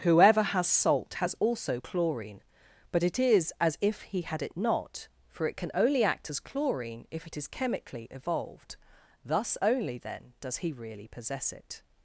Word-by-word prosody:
Whoever 185 +6 +9
has 195 -3 +1
salt - - +4
has - - -1
also 220 - 0
chlorine; 120 - -3 0.5
but 170 - +2
it 175 +6 +1
is 220 -10 +5
as 165 -3 +3
if 210 +1 0
he 185 -3 -4
had 160 -1 -5
it - - -6
not, 225 +5 -2 0.2
for - - -2
it - - -8
can - - -6
only 255 -2 +4
act 195 - 0
as 145 - -2
chlorine 125 - -4
if 160 +2 -8
it 165 - -12
is 150 -1 -5
chemically 135 - -5
evolved; 150 +6 -6 0.5
thus 235 - 0
only, 215 - +2
then, 125 0 -11
does 130 -3 -3
he 170 -3 -3
really 110 -4 -12
possess 125 +4 -4
it. - - -13
170 Hz, 175 wpm, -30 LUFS, 125-210 Hz, 0.5 s, Whoever